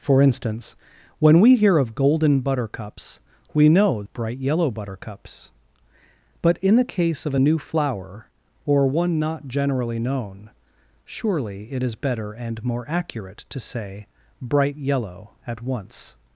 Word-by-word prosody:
For 135 -1 +4
instance, 120 -4 +1 0.4
when 155 +2 +8
we 245 +7 +9
hear 205 -7 +4
of 120 -6 0
golden 145 0 +3
buttercups, 120 -5 -5 0.3
we 150 0 +6
know 175 - +4
bright 115 +1 -5
yellow 145 +3 0
buttercups; 100 -1 -11 0.9
but 170 +1 +3
in 200 +4 +5
the 250 - +4
case 170 - -2
of 140 - -2
a - - +2
new 150 +4 +3
flower, 115 -11 -4 0.4
or 140 -2 +3
one 165 +4 0
not 155 -1 -4
generally 130 -4 -2
known, 110 -5 -5 0.5
surely 115 - -4
it 130 -2 -4
is 120 -3 -2
better 110 -6 -4
and 115 -1 -8
more 120 0 -3
accurate 115 - -5
to 135 - -7
say 105 -4 -7 0.3
bright 140 +2 0
yellow 110 -9 -4 0.2
at 115 -1 -7
once. 125 -6 -7
130 Hz, 145 wpm, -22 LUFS, 110-155 Hz, 0.9 s, we